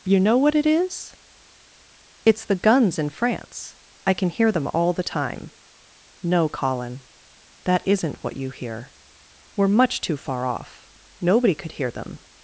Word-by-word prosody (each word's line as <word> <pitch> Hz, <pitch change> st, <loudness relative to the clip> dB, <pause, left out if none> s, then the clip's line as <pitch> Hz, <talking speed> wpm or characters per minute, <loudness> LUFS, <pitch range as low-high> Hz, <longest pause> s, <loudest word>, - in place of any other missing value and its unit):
You 195 Hz, 0 st, +4 dB
know 215 Hz, +5 st, +5 dB
what 295 Hz, +3 st, +4 dB
it 300 Hz, 0 st, +3 dB
is? 340 Hz, +4 st, 0 dB, 1.1 s
It's 220 Hz, 0 st, +4 dB
the 200 Hz, -, +1 dB
guns 220 Hz, +1 st, +4 dB
in 150 Hz, -2 st, -1 dB
France. 240 Hz, +12 st, -5 dB, 0.3 s
I 190 Hz, -, +6 dB
can 185 Hz, -1 st, -1 dB
hear 225 Hz, +4 st, +3 dB
them 160 Hz, -8 st, -2 dB
all 170 Hz, +2 st, +1 dB
the 180 Hz, -, -3 dB
time." -, -, -5 dB, 0.7 s
"No, 170 Hz, -2 st, +2 dB
Colin. 130 Hz, -2 st, -4 dB, 0.6 s
That 180 Hz, -1 st, +2 dB
isn't 190 Hz, -6 st, -1 dB
what -, -, -6 dB
you 135 Hz, -1 st, -5 dB
hear. 120 Hz, -2 st, -10 dB, 0.6 s
We're 200 Hz, -1 st, +3 dB
much 240 Hz, +6 st, +4 dB
too 160 Hz, -, -2 dB
far 130 Hz, -2 st, -5 dB
off. 125 Hz, -, -7 dB, 0.3 s
Nobody 195 Hz, +3 st, +4 dB
could 165 Hz, -2 st, -11 dB
hear 125 Hz, -4 st, -3 dB
them." -, -, -11 dB
180 Hz, 160 wpm, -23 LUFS, 145-220 Hz, 1.1 s, I